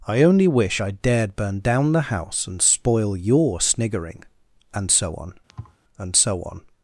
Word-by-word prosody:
I 115 +7 +2
only 190 +3 +5
wish 120 - 0
I 95 - -5
dared 110 -1 -2
burn 100 -2 -6
down 130 +8 0
the 160 -6 -1
house 90 -8 -5
And 90 -1 -12
spoil 110 -3 +2
your 120 - 0
sniggering!" 105 -5 -2 0.5
and 95 -3 -4
so - - +3
on, - - -15 0.6
and 90 -2 -7
so 95 -6 +4
on. - - -15
110 Hz, 165 wpm, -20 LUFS, 95-125 Hz, 0.6 s, only